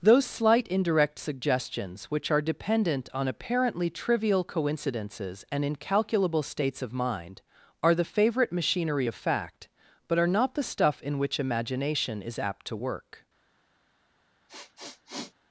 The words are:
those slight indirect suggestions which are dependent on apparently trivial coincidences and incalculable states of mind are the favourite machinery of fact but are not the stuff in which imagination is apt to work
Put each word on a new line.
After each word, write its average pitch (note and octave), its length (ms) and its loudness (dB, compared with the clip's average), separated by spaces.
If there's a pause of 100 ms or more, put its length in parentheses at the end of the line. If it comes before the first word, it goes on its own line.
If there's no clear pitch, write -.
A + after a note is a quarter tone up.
those A#3 220 8
slight A3+ 420 2
indirect E3+ 520 2
suggestions B2+ 840 -2
which - 260 -2
are D3+ 100 4
dependent D#3+ 720 0
on C3+ 140 0
apparently F3+ 640 0
trivial G#3 520 0
coincidences A#2 1080 -4
and C#3+ 120 0
incalculable F3 800 0
states C#3 400 -4
of A2+ 100 -6
mind G#2 520 -4 (400)
are E3 100 6
the E3+ 180 0
favourite A3+ 400 2
machinery D#3+ 560 0
of A2+ 100 -2
fact A2+ 520 -4 (400)
but E3+ 100 0
are E3+ 100 2
not G#3+ 260 2
the C#4+ 100 -2
stuff - 380 0
in C#3+ 160 -4
which C#3 200 -2
imagination B2+ 840 -2
is A2+ 180 -6
apt - 280 -6
to A2 100 -6
work A2 480 -8 (2250)